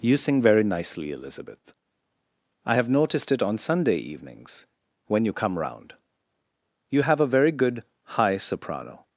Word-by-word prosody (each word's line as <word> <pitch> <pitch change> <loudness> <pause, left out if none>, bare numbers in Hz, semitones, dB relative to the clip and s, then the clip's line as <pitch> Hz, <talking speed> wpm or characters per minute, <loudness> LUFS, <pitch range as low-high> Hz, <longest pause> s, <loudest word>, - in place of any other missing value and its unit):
"You 125 +4 +4
sing 140 -2 +2
very 110 -2 +6
nicely, 85 -6 -4
Elizabeth. - - -14 0.9
I 115 - +1
have 125 0 +2
noticed 145 +1 +1
it 130 - -1
on 105 +3 0
Sunday 165 +8 +1
evenings 75 - -13 0.4
when 105 +1 +1
you 100 - -2
come 90 -3 -3
round. 80 - -9 0.9
You 140 +1 +2
have 155 +1 +2
a 150 - +5
very 135 +4 +4
good 125 -6 -1 0.3
high 95 0 +2
soprano." - - -6
125 Hz, 150 wpm, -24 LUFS, 105-145 Hz, 0.9 s, very